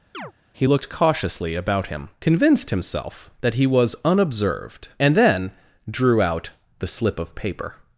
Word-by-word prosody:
He 130 Hz, -, +1 dB
looked 140 Hz, 0 st, +2 dB
cautiously 95 Hz, -, -1 dB
about 95 Hz, +1 st, -2 dB
him, 75 Hz, -1 st, -10 dB
convinced 250 Hz, -, +4 dB
himself 90 Hz, -3 st, -4 dB
that 120 Hz, -2 st, 0 dB
he 135 Hz, +1 st, +3 dB
was 125 Hz, -3 st, +3 dB
unobserved, 155 Hz, -, 0 dB
and 140 Hz, +2 st, +4 dB
then 95 Hz, 0 st, +4 dB, 0.4 s
drew 120 Hz, -1 st, +2 dB
out 85 Hz, -3 st, -2 dB, 0.3 s
the -, -, -6 dB
slip -, -, -2 dB
of 85 Hz, 0 st, -8 dB
paper. -, -, -8 dB
115 Hz, 145 wpm, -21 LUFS, 90-140 Hz, 0.4 s, convinced